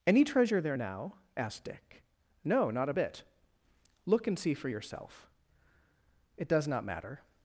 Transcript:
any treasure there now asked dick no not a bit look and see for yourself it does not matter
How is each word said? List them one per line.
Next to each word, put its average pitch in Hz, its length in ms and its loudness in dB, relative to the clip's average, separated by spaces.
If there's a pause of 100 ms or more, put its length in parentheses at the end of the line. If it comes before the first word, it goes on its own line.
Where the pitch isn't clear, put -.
any 226 180 8
treasure 226 380 4
there 151 160 -2
now 113 400 -6 (200)
asked - 280 -6
dick - 400 -16 (400)
no 185 260 2
not 127 200 -2
a 139 40 -4
bit 147 320 -4 (840)
look 226 220 2
and 202 100 0
see 160 160 0
for 139 160 -4
yourself - 600 -10 (1080)
it 143 100 -6
does 151 200 2
not 127 160 -2
matter 95 380 -8 (220)